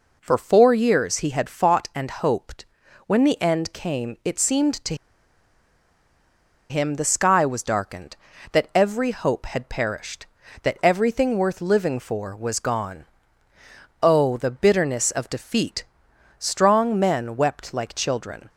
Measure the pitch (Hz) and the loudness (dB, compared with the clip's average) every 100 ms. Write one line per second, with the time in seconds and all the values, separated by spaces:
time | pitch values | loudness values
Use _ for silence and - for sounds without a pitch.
0 | _ _ - 123 - 196 247 233 240 170 | _ _ 0 0 4 6 8 6 2 2
1 | 92 - 151 135 - - 175 170 - 143 | 0 -4 -4 -2 -6 0 2 2 -2 -8
2 | 135 - 160 117 - - - _ _ - | -8 -4 -2 -2 -6 -20 -20 _ _ -20
3 | - 214 285 - 170 165 165 - 180 135 | -2 2 2 2 0 0 -4 -8 -6 -4
4 | 120 117 180 - - 269 294 - - 156 | -6 -6 -8 -4 -2 0 0 -2 -8 -10
5 | _ _ _ _ _ _ _ _ _ _ | _ _ _ _ _ _ _ _ _ _
6 | _ _ _ _ _ _ _ 147 147 147 | _ _ _ _ _ _ _ -4 -4 -2
7 | 151 - 185 190 147 123 - 107 98 95 | -2 0 2 4 2 -2 -2 -2 -4 -12
8 | 90 - _ - - - - 185 202 214 | -16 -20 _ -20 -2 -2 2 0 2 0
9 | 254 - 147 120 - 131 127 - 113 101 | -4 -2 -2 -2 -4 -8 -8 -4 -4 -6
10 | - - - _ - - - - 175 180 | -12 -16 -20 _ -20 -6 -6 2 2 2
11 | 226 220 254 214 190 - 175 208 180 127 | 0 0 0 0 -2 -2 0 0 0 -4
12 | - 110 101 104 117 110 123 113 98 90 | -6 -8 -8 -8 -6 -4 -2 -4 -4 -10
13 | - _ _ _ _ _ - - - _ | -20 _ _ _ _ _ -20 -20 -20 _
14 | 165 160 139 123 131 123 202 190 151 120 | 4 4 2 0 -4 2 2 2 0 -2
15 | - - 123 127 - 233 139 - - _ | -4 -4 -6 -10 -4 -2 -2 -6 -16 _
16 | _ _ _ _ - - 196 214 233 208 | _ _ _ _ -8 2 4 4 0 0
17 | 190 139 117 117 143 - - 123 113 - | 0 0 -4 -2 -2 -2 -10 -8 -8 -6
18 | - 123 104 58 - | -4 -4 -6 -16 -18